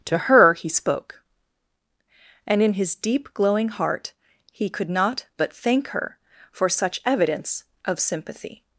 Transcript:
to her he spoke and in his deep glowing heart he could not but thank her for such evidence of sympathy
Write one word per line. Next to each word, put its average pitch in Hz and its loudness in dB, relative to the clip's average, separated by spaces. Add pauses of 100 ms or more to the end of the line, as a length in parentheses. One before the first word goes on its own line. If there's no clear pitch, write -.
to 165 0
her 190 6
he 170 -8
spoke - -4 (1300)
and 208 4
in 214 4
his 190 -2
deep 262 -4
glowing 208 2
heart 160 -4 (380)
he 170 -4
could 165 -6
not 190 -2 (120)
but - -2
thank 262 0
her - -8 (340)
for 185 -2
such - -4
evidence 175 0 (220)
of 180 -4
sympathy - -8 (160)